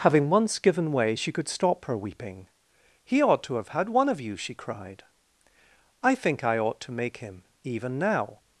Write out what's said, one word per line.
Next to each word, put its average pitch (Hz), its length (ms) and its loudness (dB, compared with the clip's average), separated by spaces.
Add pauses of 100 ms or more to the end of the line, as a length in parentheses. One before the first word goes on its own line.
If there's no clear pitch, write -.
Having 151 300 6
once 214 260 2
given 170 340 2
way 113 220 2
she - 180 -4
could 151 160 -4
stop - 380 -2
her 131 100 -2
weeping. 95 520 -10 (580)
"He 269 160 2
ought 202 220 4
to 131 140 -4
have 113 100 -4
had 175 200 -2
one 254 220 2
of 202 100 -2
you!" 107 160 -6
she - 200 -10
cried. 98 480 -10 (960)
"I 262 140 6
think 165 280 0
I 113 140 4
ought 110 240 0
to - 100 -12
make 120 260 -4
him 95 260 -14 (200)
even 127 360 -4
now! 151 400 0 (200)